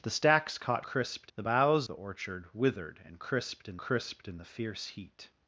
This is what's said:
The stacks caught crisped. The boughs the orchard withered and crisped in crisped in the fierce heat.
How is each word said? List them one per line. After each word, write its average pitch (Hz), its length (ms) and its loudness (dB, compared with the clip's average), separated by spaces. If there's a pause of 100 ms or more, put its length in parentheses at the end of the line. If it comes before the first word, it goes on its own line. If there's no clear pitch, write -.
The 117 60 -2
stacks 151 480 6
caught - 280 -2
crisped. - 560 -4
The 107 60 -6
boughs 131 480 4
the 92 80 -10
orchard 92 580 -10
withered 107 540 0
and 87 120 -16
crisped - 500 -4
in 92 100 -10
crisped - 520 -4
in 87 100 -8
the 85 80 -12
fierce 110 440 -8
heat. - 400 -16 (180)